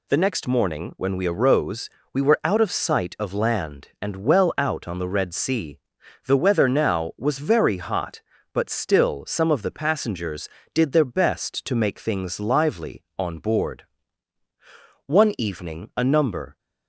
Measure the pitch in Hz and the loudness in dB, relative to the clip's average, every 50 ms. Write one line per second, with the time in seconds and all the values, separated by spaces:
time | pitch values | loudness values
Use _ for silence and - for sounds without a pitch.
0 | _ _ 143 156 180 202 - - - 131 127 123 104 90 78 76 85 113 - - | _ _ 0 2 2 0 -2 -4 -2 0 2 2 2 2 0 -4 -6 -8 -6 -4
1 | 78 98 95 92 92 87 85 90 120 135 123 92 76 80 107 117 - - _ _ | -2 -2 0 0 0 -2 0 2 4 4 4 4 2 -2 -6 -8 -10 -14 _ _
2 | _ _ _ 135 139 139 151 - - 160 190 220 220 185 - - - - 156 117 | _ _ _ 0 2 2 2 2 2 0 2 2 2 0 0 -6 -2 0 0 0
3 | 92 87 - - 107 92 92 104 110 117 117 101 82 76 73 71 - _ _ _ | 0 -2 -4 -6 -6 -4 0 0 2 2 2 0 -2 -4 -8 -14 -18 _ _ _
4 | 98 104 92 95 98 123 165 196 190 170 - - 143 127 90 76 - 87 87 92 | -8 -6 -6 -2 2 2 4 4 4 2 0 -2 -2 -2 -2 -4 -6 -6 -4 -4
5 | 92 90 95 98 95 90 82 - - - 131 117 85 76 69 _ _ _ _ _ | -4 0 0 0 0 -2 -4 -8 -4 -4 -4 -4 -4 -8 -12 _ _ _ _ _
6 | - - - _ _ - 135 135 151 196 202 160 139 123 127 147 156 117 90 82 | -20 -20 -20 _ _ 2 2 4 4 4 4 4 4 4 4 2 2 2 2 0
7 | 82 82 - - 117 147 135 139 143 160 226 240 185 127 98 90 87 - 110 92 | -2 -4 -8 -2 -2 -2 -2 -2 -2 0 2 2 4 2 0 -2 -4 -2 -2 -2
8 | - - - - _ _ _ _ _ _ _ 123 113 - - - - - 196 180 | -2 -4 -12 -20 _ _ _ _ _ _ _ -4 -4 -2 -6 -10 0 2 4 4
9 | 127 87 73 69 - - - - 160 165 156 117 98 92 - - 151 156 160 147 | 4 2 0 -4 -8 -8 -2 0 2 2 2 0 0 -6 -6 -4 -4 -4 -4 -2
10 | - 123 95 80 85 82 76 73 - - - - _ _ _ 160 165 139 131 165 | -4 -6 -4 -4 -4 -6 -6 -8 -10 -14 -18 -20 _ _ _ 0 0 4 4 2
11 | 151 123 - 185 185 135 87 - - - - - _ - 131 117 110 104 - - | 2 2 0 0 0 0 0 -2 -8 -10 -10 -10 _ -2 0 0 0 0 -2 -4
12 | - 117 104 95 92 87 - - 104 107 123 147 160 156 92 85 80 71 - - | -4 -2 -2 -2 -4 -6 -6 -6 -2 0 2 2 2 0 -2 -4 -10 -10 -10 -14
13 | _ _ _ - 95 87 82 80 - 107 113 107 87 76 65 65 - _ _ _ | _ _ _ -4 -4 -4 -4 -4 -2 0 0 2 0 -2 -6 -10 -18 _ _ _
14 | _ _ _ _ _ _ _ _ _ _ _ _ _ - - - - _ _ _ | _ _ _ _ _ _ _ _ _ _ _ _ _ -20 -20 -20 -20 _ _ _
15 | _ - 143 190 220 214 - - 113 104 90 - 92 82 80 80 95 - _ 117 | _ 2 4 4 4 4 2 -2 -4 -4 -4 -4 -8 -8 -6 -8 -10 -6 _ -2
16 | 123 131 143 151 147 117 87 80 69 67 - _ _ _ _ _ _ | 0 2 2 2 2 0 -2 -6 -8 -8 -14 _ _ _ _ _ _